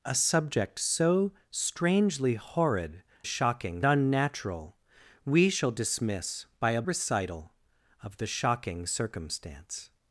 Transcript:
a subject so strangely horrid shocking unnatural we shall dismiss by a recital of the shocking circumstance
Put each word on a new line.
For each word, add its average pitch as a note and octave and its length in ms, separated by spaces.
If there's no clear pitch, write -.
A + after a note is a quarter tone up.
a B2+ 100
subject D3 640
so F#3 520
strangely E3+ 840
horrid G2 680
shocking A2 600
unnatural C3+ 920
we E3+ 240
shall C#3 220
dismiss G#2+ 760
by A#2 120
a A#2 100
recital F#2+ 720
of G2+ 140
the A2 100
shocking G#2 600
circumstance - 1000